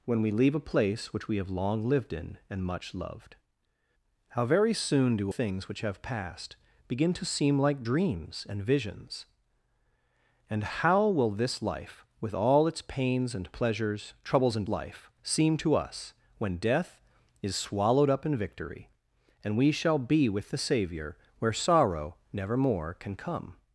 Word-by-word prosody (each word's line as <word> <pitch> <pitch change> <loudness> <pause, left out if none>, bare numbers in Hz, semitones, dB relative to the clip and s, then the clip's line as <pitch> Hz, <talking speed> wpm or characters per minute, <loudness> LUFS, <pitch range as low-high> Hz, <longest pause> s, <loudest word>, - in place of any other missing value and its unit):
When 115 -3 +1
we 110 - +1
leave 130 +7 +4
a 155 - -4
place 100 +3 0
which 110 - -6
we 110 - -1
have 95 -2 -4
long 100 +4 -2
lived 135 -4 +1
in 85 +5 -9
and 95 -2 -5
much 90 -1 -6
loved, - - -11 0.9
how 120 - -1
very 215 - +5
soon 135 - +3
do 100 -2 -2
things 95 -3 -3
which 105 - -8
have 100 -5 -5
passed - - -8 0.3
begin 160 +8 +1
to 185 +2 -7
seem 145 -3 +3
like 140 -3 +2
dreams 125 - -2
and 100 0 -6
visions; 120 -5 -2 1.2
and 105 0 -2
how 185 - +4
will 130 - +3
this 125 +4 -2
life, 105 - -6 0.2
with 110 -1 -5
all 135 +7 +5
its 165 -1 -2
pains 125 -2 -1
and 90 -2 -8
pleasures, 110 -3 -2
troubles 130 -5 +3
and 105 -3 -2
life, - - -6
seem 155 0 +3
to 150 0 +2
us - - -3 0.3
when 95 -5 -3
death 85 - 0 0.4
is 95 -2 -2
swallowed 120 +8 +3
up 135 +1 +2
in 150 -2 +1
victory, 100 -5 -8 0.5
and 105 +1 -2
we 145 +5 +5
shall 155 0 +2
be 140 +1 +3
with 105 0 -4
the 150 - -3
Saviour 85 - -2 0.2
where 115 -1 +1
sorrow 110 - +3 0.2
never 105 +4 -3
more 110 -12 +1
can 100 +1 -10
come? - - -8
115 Hz, 165 wpm, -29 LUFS, 100-140 Hz, 1.2 s, very